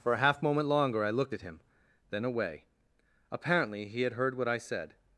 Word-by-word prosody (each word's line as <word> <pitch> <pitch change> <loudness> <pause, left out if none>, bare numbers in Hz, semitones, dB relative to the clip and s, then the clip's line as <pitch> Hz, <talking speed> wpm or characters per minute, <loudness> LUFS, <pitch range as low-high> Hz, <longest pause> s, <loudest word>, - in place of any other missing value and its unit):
For 120 - +2
a - - +1
half 140 +1 +5
moment 150 -1 +2
longer 135 -7 +3
I 105 - +1
looked 130 0 -1
at 105 - -5
him, 85 -4 -14 0.5
then 105 +2 -3
away. 125 -2 -3 0.7
Apparently 105 -12 0
he 120 +4 -2
had 125 -2 0
heard 130 +2 0
what 125 -1 -1
I 120 0 +2
said. 120 +1 -7
125 Hz, 210 wpm, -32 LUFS, 110-140 Hz, 0.7 s, half